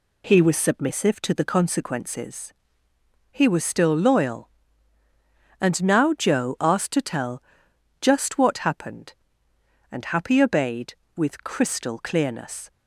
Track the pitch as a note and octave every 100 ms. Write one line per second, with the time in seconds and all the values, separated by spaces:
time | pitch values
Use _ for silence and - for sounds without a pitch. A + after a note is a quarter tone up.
0 | _ _ - G3 E3 D3+ - - C3+ -
1 | G3+ - - F3 - F#3 F3 - - B2
2 | - - - - - _ _ _ _ _
3 | _ _ _ - C4+ F3 - - E3 D#3
4 | A3+ B3+ C3 A#2 - _ _ _ _ _
5 | _ _ _ _ _ _ F#3+ E3+ F#3+ G3+
6 | D4+ D#4 - C3+ B2 - D#3+ G3 - C#4+
7 | - D#3 B2 B2 _ _ _ _ _ _
8 | - C4+ - - B3+ - E3+ - - A2+
9 | A2+ _ _ _ _ _ _ _ _ B2
10 | - E3+ - C4 C#4 D#3+ C3 A#2 B2 -
11 | _ - D3+ - - - B3+ - B2+ A#2
12 | - E3 C#3 A#2 - - - _